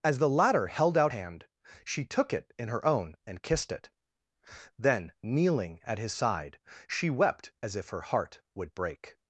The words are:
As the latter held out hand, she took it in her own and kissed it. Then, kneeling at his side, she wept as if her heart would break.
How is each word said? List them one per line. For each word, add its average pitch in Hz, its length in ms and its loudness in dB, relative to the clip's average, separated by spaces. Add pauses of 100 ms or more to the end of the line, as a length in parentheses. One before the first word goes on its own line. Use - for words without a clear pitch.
As 151 140 4
the 143 120 4
latter 156 380 4
held 160 300 2
out 151 160 4
hand, 87 360 -10 (380)
she - 220 -4
took - 260 2
it - 260 -4
in 117 100 -6
her 113 180 -4
own 101 280 2 (120)
and 95 160 -10
kissed - 300 -2
it. - 180 -10 (880)
Then, 110 340 0 (120)
kneeling 120 600 0
at 107 160 -4
his 110 140 -6
side, 82 460 -2 (280)
she - 220 -4
wept - 440 0 (100)
as 101 120 -6
if 98 140 -6
her 90 120 -6
heart - 400 -4 (140)
would 90 200 -10
break. - 420 -8 (120)